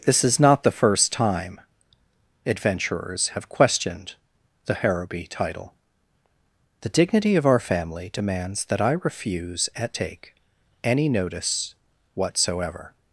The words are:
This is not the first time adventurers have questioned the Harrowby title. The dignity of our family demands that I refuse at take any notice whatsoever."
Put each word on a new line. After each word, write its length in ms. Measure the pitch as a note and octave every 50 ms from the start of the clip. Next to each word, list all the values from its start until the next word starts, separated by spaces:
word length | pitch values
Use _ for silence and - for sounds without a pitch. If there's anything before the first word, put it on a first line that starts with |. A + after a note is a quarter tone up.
| -
This 200 | - B2+ - -
is 160 | B2+ - -
not 240 | D3 C#3 C#3+ - -
the 80 | A#2
first 400 | - - - G#2+ G2+ - - -
time 500 | - - A#2 G#2+ F#2+ E2+ F2 F2+ F2+ - _ _ _ _ _ _ _ _ _ _ _ _ _ _ _ _ _
adventurers 840 | C3 G#2+ - - G#2+ F#2+ F2+ - - - E2+ - F#2 F#2 F#2 - -
have 200 | - G2+ - _
questioned 680 | - - C#3 A#2+ - - - F#2 F2 F2 F#2 - - _ _ _ _ _ _ _ _ _ _
the 80 | - G2+
Harrowby 520 | - - G#2+ F#2 F2 F2+ F2 - E2+ E2+ -
title. 460 | - - G2 E2 - - F#2 - _ _ _ _ _ _ _ _ _ _ _ _ _ _ _ _ _ _ _ _ _ _
The 80 | - -
dignity 460 | - D#3 E3+ F3+ - G#3+ G#3 G#3+ G3+
of 100 | E3+ C#3
our 140 | C#3 B2+ A#2
family 500 | - - F#2+ F2 E2 E2 E2 E2+ F2+ F#2
demands 540 | - - G#2 G2 F#2+ F2+ F2+ F#2+ G2 - -
that 160 | _ G#2+ G2
I 120 | G#2 A#2 D3+
refuse 760 | F3+ - D#3+ - - - A2+ F#2 E2+ F2 F2 F2 E2+ - - _
at 200 | - A#2 A#2
take 420 | - - F#2+ E2 E2 _ - - _ _ _ _ _ _ _ _ _ _ -
any 240 | A#2+ B2 C#3 D#3 D3+
notice 680 | B2 G2+ F#2 F2 D#2+ E2+ - - - - - - _ _ _ _ _ _ _ _ _
whatsoever." 800 | F#2+ F#2 F2+ - - - - F2 F2+ F2 E2 E2+ - - - _ _ _ _